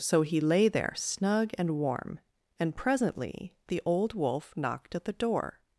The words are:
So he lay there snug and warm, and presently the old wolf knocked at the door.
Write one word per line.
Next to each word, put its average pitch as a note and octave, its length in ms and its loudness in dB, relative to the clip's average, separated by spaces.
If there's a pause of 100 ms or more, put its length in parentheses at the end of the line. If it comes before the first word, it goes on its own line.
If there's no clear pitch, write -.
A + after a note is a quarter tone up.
So D#3+ 220 4
he D#3 180 0
lay E3+ 260 6
there - 280 0
snug G#3+ 640 0
and E3 200 0
warm, C#3 420 -2 (400)
and E3 160 0
presently A#3 800 -2 (140)
the F3+ 180 -2
old F#3+ 280 0
wolf D3 420 -2
knocked C3 400 -6
at F3 80 -6
the G#3+ 80 -6
door. G#3+ 480 -2 (180)